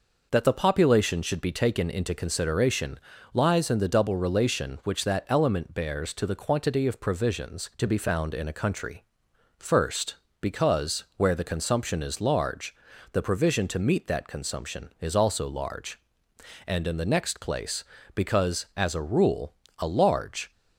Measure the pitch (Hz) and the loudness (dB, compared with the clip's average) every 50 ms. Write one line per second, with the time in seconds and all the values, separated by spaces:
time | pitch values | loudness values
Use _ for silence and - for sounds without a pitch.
0 | _ _ _ _ _ _ - 120 - 135 123 - - 190 196 - 175 139 120 110 | _ _ _ _ _ _ 2 4 4 4 2 4 2 4 6 6 6 8 8 6
1 | 101 - 92 85 82 - 101 82 - 90 87 - 123 120 107 - 90 82 - 95 | 6 2 -2 -2 -2 -2 -4 -2 -2 -4 0 2 0 2 2 2 -2 0 -2 -2
2 | 87 - 87 - - 82 - - 87 80 78 90 123 131 - - 82 69 67 - | -2 -2 -4 -4 -4 -4 -2 -2 0 0 2 2 2 2 0 -2 -4 -6 -8 -14
3 | _ - - - - - - 120 135 165 175 170 156 - 123 107 98 90 85 110 | _ -20 -20 -20 -20 -4 0 2 2 4 4 2 2 0 0 0 2 4 4 4
4 | 107 107 98 90 90 90 90 104 120 123 - - 69 67 67 - _ 98 98 - | 4 4 0 0 0 2 2 2 2 2 0 -2 -4 -6 -8 -6 _ -4 -4 -2
5 | - 104 95 95 - - 123 147 160 135 101 90 - - - 87 82 76 73 73 | -2 -2 -2 -2 -2 0 2 2 4 2 2 0 -2 -4 -6 -4 -4 -4 -4 -4
6 | 80 - - - 104 95 98 - - - 147 151 - 147 123 135 135 131 113 - | -6 -8 -6 -6 -4 -4 -4 -6 -2 -2 -2 0 0 0 0 2 0 0 -2 -2
7 | - 104 92 87 117 120 95 85 67 - 80 82 - - _ - 131 98 110 104 | -4 -4 -2 0 0 -2 -2 -2 -8 -10 -10 -12 -12 -12 _ -4 0 0 0 0
8 | - - 87 82 78 78 - - 80 78 76 - - 101 95 - - - - - | 0 0 0 0 -2 -2 -4 -6 -6 -6 -6 -4 -4 -4 -4 -4 -8 -10 -12 -14
9 | _ _ _ _ _ _ _ _ _ _ _ _ - - 170 123 73 - - - | _ _ _ _ _ _ _ _ _ _ _ _ -2 2 2 2 2 0 -4 -6
10 | - - - _ _ _ _ _ - 101 - - 165 151 95 76 73 82 - - | -8 -8 -10 _ _ _ _ _ -6 -4 -2 0 2 2 2 0 0 -4 -6 -8
11 | - _ _ - 101 95 87 82 85 - 87 82 - - 123 120 120 - - 82 | -8 _ _ 2 2 2 2 0 -2 -4 -4 -4 0 0 0 0 0 -2 -4 -4
12 | 73 71 - - 101 131 151 107 71 64 - - - - _ _ _ - - - | -4 -4 -6 -2 0 0 2 2 0 -2 -4 -8 -12 -14 _ _ _ -20 -20 -20
13 | - - - 98 82 - 98 98 151 170 - 117 98 87 - 90 95 123 185 - | -20 -4 -4 -2 0 0 0 2 2 2 2 2 -2 0 0 0 2 2 0 0
14 | _ - 85 69 - - - 73 69 - - 67 60 - - - - 80 _ _ | _ -4 -4 -4 -4 -8 -10 -8 -8 -6 -8 -8 -8 -8 -10 -10 -12 -12 _ _
15 | 85 82 85 104 107 110 - - 82 69 69 67 69 - - - - - - _ | -6 0 2 4 2 2 2 -2 -4 -4 -4 -6 -6 -6 -8 -10 -12 -14 -16 _
16 | _ _ _ _ _ _ _ - - - - - - - 92 87 82 85 85 80 | _ _ _ _ _ _ _ -20 -20 -20 -20 -16 -6 -2 -2 -2 0 -2 -2 -2
17 | 82 95 147 180 - - - - - - 73 64 52 - - - - _ - - | 0 0 0 0 0 -4 -8 -6 -6 -6 -4 -4 -4 -6 -8 -8 -10 _ -20 -20
18 | - - _ - 95 - - 101 92 90 85 - - _ _ 98 98 87 82 82 | -20 -8 _ -4 -2 2 2 2 2 2 0 -4 -8 _ _ -2 -2 0 0 -4
19 | 73 82 107 165 196 139 - - 73 - _ _ _ - _ - 85 85 92 123 | -4 0 2 4 4 4 2 0 -6 -12 _ _ _ -20 _ -4 -4 -2 2 4
20 | 185 196 82 64 53 - - - - - _ _ _ _ _ | 4 4 4 2 -2 -6 -10 -12 -12 -12 _ _ _ _ _